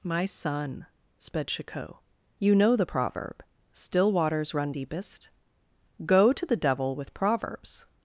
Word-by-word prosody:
"My 175 0 -1
son," 145 -7 -5 0.3
sped - - -5
Chicot, - - -7 0.4
"you 200 0 +5
know 210 +5 +6
the 195 -6 +2
proverb, 125 -7 -4 0.3
'Still 190 +3 +1
waters 155 -3 0
run 145 -1 -1
deepest'?" 150 - -9 0.8
"Go 195 +5 +7
to 275 - 0
the 240 - +2
devil 135 -5 0
with 140 -1 -9
proverbs." 210 +4 -3
170 Hz, 135 wpm, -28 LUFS, 145-200 Hz, 0.8 s, Go